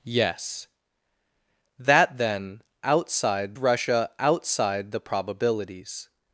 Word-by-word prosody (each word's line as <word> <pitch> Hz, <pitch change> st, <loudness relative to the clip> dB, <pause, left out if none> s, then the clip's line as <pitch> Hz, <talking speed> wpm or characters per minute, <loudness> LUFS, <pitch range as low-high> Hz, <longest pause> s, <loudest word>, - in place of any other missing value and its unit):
"Yes." 120 Hz, -1 st, -2 dB, 1.1 s
"That 140 Hz, 0 st, +6 dB
then 105 Hz, -3 st, -3 dB, 0.2 s
outside 100 Hz, +1 st, 0 dB
Russia 120 Hz, -2 st, +1 dB
outside 100 Hz, +1 st, 0 dB
the 115 Hz, -, -4 dB
probabilities. 100 Hz, -1 st, -4 dB
105 Hz, 75 wpm, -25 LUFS, 100-120 Hz, 1.1 s, That